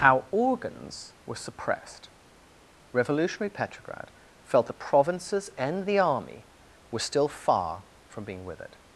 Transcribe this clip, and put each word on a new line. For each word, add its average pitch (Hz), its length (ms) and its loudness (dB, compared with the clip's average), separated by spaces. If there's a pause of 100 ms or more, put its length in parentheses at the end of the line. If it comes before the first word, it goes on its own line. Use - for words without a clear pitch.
Our 131 300 8
organs - 800 -2 (140)
were 117 80 -6
suppressed. - 720 -8 (840)
Revolutionary 151 600 0
Petrograd - 580 -8 (320)
felt - 260 4
the - 60 -8
provinces 180 840 0
and 165 260 -2
the 202 140 2
army 139 500 0 (420)
were 117 80 -4
still 143 300 0
far 95 560 0 (240)
from - 160 -14
being 92 220 -12
with 85 160 -12
it. - 160 -18 (180)